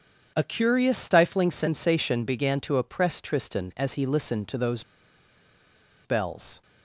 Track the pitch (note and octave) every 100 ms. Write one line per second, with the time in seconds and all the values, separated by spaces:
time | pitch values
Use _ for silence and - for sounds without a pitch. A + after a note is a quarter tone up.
0 | _ _ _ - D#3 - A3+ B3+ B3+ -
1 | - F3 E3+ F#3+ F3+ - D#3+ D#3 F3 E3
2 | - A#2+ A2+ B2 C3+ C#3 - C#3 - -
3 | F3+ - - C#3+ - G#2 F2+ - C3+ -
4 | C3 D3 - A2 G2+ A#2+ A#2+ A#2+ - _
5 | _ _ _ _ _ _ _ _ _ _
6 | _ A2+ F2+ D#2+ - - _ _